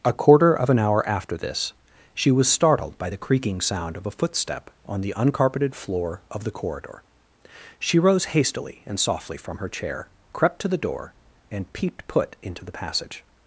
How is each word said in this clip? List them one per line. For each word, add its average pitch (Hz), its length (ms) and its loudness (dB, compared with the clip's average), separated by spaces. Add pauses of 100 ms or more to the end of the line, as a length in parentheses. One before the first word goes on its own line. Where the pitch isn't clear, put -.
A 123 100 2
quarter 151 380 8
of 131 200 2
an 123 80 4
hour 104 280 2
after 92 300 -4
this, - 360 -6 (420)
she - 160 2
was 127 160 4
startled 143 500 2
by 90 140 -8
the 101 80 -8
creaking 120 440 0
sound 82 360 -4
of 87 100 -10
a 101 60 -6
footstep - 580 -6 (160)
on 101 140 -4
the 98 160 -4
uncarpeted 135 580 2
floor 87 560 -4
of 104 140 -8
the 107 80 -4
corridor. - 500 -8 (800)
She - 180 2
rose 185 280 4
hastily - 600 -2
and 101 140 -6
softly 82 360 -4
from - 220 -12
her 95 100 -6
chair, - 400 -8 (240)
crept - 280 0
to - 80 -2
the 180 100 0
door, 67 360 -6 (360)
and 98 220 -8
peeped - 340 -6
put - 360 0
into 92 220 -10
the 92 60 -10
passage. - 540 -8 (220)